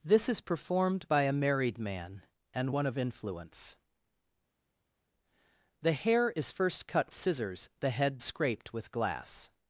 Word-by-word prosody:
This 215 +7 +6
is 245 -4 0
performed 185 +1 0
by 150 -3 +5
a 135 0 +3
married 140 -5 +2
man, 95 -3 -7 0.3
and 130 +1 -1
one 140 +1 +1
of 135 - -2
influence. 105 -10 -6 2.0
The 165 +1 +4
hair 230 - +4
is 155 - -1
first 185 -2 -1
cut - - +1
scissors; 115 - -3
the 140 - +1
head 140 +1 +1
scraped 120 -2 -2
with 115 -1 -8
glass. - - -4
140 Hz, 135 wpm, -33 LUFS, 115-170 Hz, 2.0 s, This